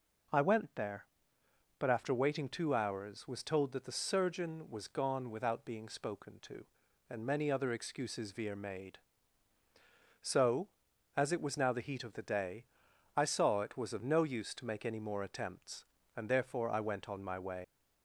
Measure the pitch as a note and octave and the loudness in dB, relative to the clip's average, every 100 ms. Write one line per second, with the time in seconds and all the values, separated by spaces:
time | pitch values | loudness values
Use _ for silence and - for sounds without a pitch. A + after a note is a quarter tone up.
0 | _ _ _ D3 D3+ A3 - - G#2 G2+ | _ _ _ 4 6 4 2 -4 -4 -4
1 | - _ _ _ _ _ _ _ C3+ A#2+ | -12 _ _ _ _ _ _ _ 4 4
2 | - B2 C#3 D3 C3+ - D#3+ B2 G#2 G2 | 4 4 4 2 -4 -2 2 4 2 0
3 | G#2 G2 - B2 - D#3 C#3 C3 - - | -6 -10 -10 -8 0 2 2 -2 -6 -6
4 | - F#3+ F3+ F3 E3+ D#3+ D3+ A2+ - - | 0 2 2 -2 -6 -6 -8 -8 -6 -2
5 | C3+ C3+ B2+ G#2+ A#2+ A#2 - A2+ A2 - | 0 0 -2 0 2 0 -4 -8 -8 -6
6 | A#2 G#2 - G2+ - - - _ _ _ | -6 -6 -10 -18 -14 -12 -14 _ _ _
7 | _ A#2 A#2+ D3 D3 C3+ C3 A#2 - - | _ -6 0 2 2 2 2 0 -4 -6
8 | B2+ - G#2+ F#2+ G#2+ G2+ G2+ F#2+ F#2+ - | -6 -4 -6 -4 -4 -4 -6 -8 -10 -16
9 | _ _ _ _ _ _ _ _ - _ | _ _ _ _ _ _ _ _ -20 _
10 | _ _ - C#3+ B2+ B2+ G3+ _ _ _ | _ _ 0 6 6 4 -2 _ _ _
11 | _ - C#3+ E3+ D3 D3 C3 A#2+ D3 C3 | _ 0 2 0 -2 2 2 2 -4 -6
12 | A#2+ - - G#2 F#2 G#2 - _ _ _ | -6 -10 -2 0 0 -6 -14 _ _ _
13 | _ - D3+ - D3+ G2+ G#2+ - A2 G#2+ | _ 0 2 4 4 4 0 -2 -4 -2
14 | A#2 D#3+ D#3 A#2+ G2+ - A#2+ G#2+ A#2+ A2 | 4 4 4 -2 -6 -8 -6 -4 -4 -4
15 | G#2+ G2+ G2 - G2+ F2+ - - - _ | -4 -4 -4 -4 -6 -6 -14 -14 -16 _
16 | _ - A2 C3 B2 B2+ A#2 A2 G#2+ G2+ | _ -10 0 0 2 -2 0 0 0 -4
17 | G2+ G2 G2 F#2 F#2 F#2 F#2 _ _ _ | -4 -6 -4 -4 -4 -6 -8 _ _ _